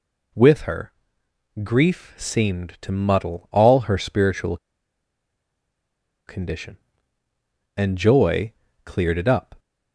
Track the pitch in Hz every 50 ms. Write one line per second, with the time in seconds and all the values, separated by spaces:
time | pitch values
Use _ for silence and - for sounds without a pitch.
0 | _ _ _ _ _ _ _ 104 113 147 156 - - - 82 90 - - _ _
1 | _ _ _ _ _ _ _ _ _ _ _ 107 104 - 117 123 156 180 180 -
2 | - - - - - - - 117 110 101 92 90 87 82 - _ - - 95 98
3 | 98 98 98 95 - 87 85 87 _ _ - 104 107 117 131 135 107 104 101 90
4 | - - - 104 98 98 90 - - 90 87 - _ _ _ _ _ _ _ _
5 | _ _ _ _ _ _ _ _ _ _ _ _ _ _ _ _ _ _ _ _
6 | _ _ _ _ _ - - 95 92 82 80 - - - 95 _ _ _ _ _
7 | _ _ _ _ _ _ _ _ _ _ _ _ _ _ _ - 101 98 95 92
8 | 90 107 131 139 107 85 85 87 104 113 _ _ _ _ _ _ _ - - -
9 | 90 82 82 87 87 123 127 104 _ _ - - _ _ _ _ _ _